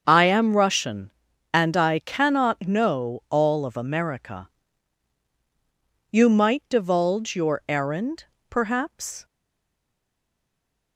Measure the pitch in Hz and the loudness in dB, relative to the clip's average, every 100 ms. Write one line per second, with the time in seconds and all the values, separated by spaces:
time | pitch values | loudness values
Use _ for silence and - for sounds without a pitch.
0 | - 165 175 202 220 208 190 - 127 101 | 6 4 6 2 2 2 2 0 -6 -10
1 | 98 _ _ _ _ 160 165 175 160 160 | -12 _ _ _ _ 0 0 2 0 0
2 | - - 285 277 247 - 175 202 226 135 | -6 -2 0 2 0 -2 -2 0 0 -2
3 | 120 120 _ 151 151 151 135 120 123 156 | -6 -8 _ 0 2 0 -4 -6 -6 -4
4 | 170 127 - 95 95 _ _ _ _ _ | -4 -8 -12 -14 -16 _ _ _ _ _
5 | _ _ _ _ _ _ _ _ _ _ | _ _ _ _ _ _ _ _ _ _
6 | _ 214 240 214 208 277 _ 240 180 175 | _ 4 6 6 4 0 _ -2 0 0
7 | 175 202 220 185 160 147 - 147 139 156 | 2 -2 -4 -4 -2 -2 -4 -4 -4 -4
8 | 247 330 - _ _ 247 214 247 294 _ | -6 -10 -16 _ _ -4 -2 -4 -6 _
9 | - - _ _ _ _ _ _ _ _ | -14 -14 _ _ _ _ _ _ _ _
10 | _ _ _ _ _ _ _ _ _ | _ _ _ _ _ _ _ _ _